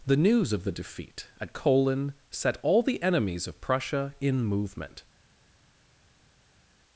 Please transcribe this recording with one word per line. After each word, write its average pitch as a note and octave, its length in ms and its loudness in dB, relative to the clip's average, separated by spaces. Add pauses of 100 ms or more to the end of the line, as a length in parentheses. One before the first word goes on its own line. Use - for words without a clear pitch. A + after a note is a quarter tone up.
The C3+ 140 4
news F#3 340 4
of F#2+ 120 -2
the G2+ 80 0
defeat - 580 -12 (100)
at - 140 -10
Kolin C3+ 600 2 (160)
set - 320 -2
all F3+ 180 4
the A#3+ 220 -2
enemies G#2+ 440 0
of - 140 -12
Prussia C#3 600 -2
in C3 240 0
movement. G2+ 580 -4 (1900)